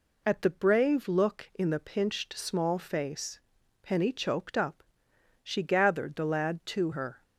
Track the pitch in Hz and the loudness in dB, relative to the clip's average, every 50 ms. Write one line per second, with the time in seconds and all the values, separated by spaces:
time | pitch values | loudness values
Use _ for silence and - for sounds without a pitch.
0 | _ _ _ _ _ 214 202 - - 185 - _ - 190 208 226 254 285 294 262 | _ _ _ _ _ -2 -2 2 0 -2 -2 _ 4 4 6 6 6 4 2 0
1 | - - 175 180 196 214 - - - _ _ - 190 165 156 151 _ - - 202 | 0 0 2 2 2 2 0 -6 -20 _ _ -2 0 0 0 -2 _ -6 -2 -2
2 | 202 208 - - - _ - - - - - 180 165 170 175 185 - - - 156 | -2 -2 -2 -6 -10 _ -10 -10 -8 -4 -2 0 0 0 0 -2 -4 -4 -4 -4
3 | 143 135 147 - - - - _ _ _ _ _ _ _ _ _ _ - 196 170 | -4 -4 -6 -8 -10 -10 -12 _ _ _ _ _ _ _ _ _ _ -2 0 2
4 | 175 247 262 - - - 127 170 - - - 165 165 143 - _ _ _ _ _ | 2 0 0 -2 -4 -2 -2 -2 -4 -4 -2 -2 -2 -2 -4 _ _ _ _ _
5 | _ _ _ _ _ _ _ _ _ - - 202 175 - 180 185 196 202 175 151 | _ _ _ _ _ _ _ _ _ -6 -4 -4 0 2 4 4 4 4 4 0
6 | 131 143 151 - 156 156 156 156 151 160 175 165 _ - - 208 180 160 - 139 | -6 -6 -6 -4 -2 0 0 0 0 -2 -4 -6 _ -6 -2 -2 -2 -2 -2 -4
7 | 135 123 113 - _ _ _ | -6 -6 -8 -14 _ _ _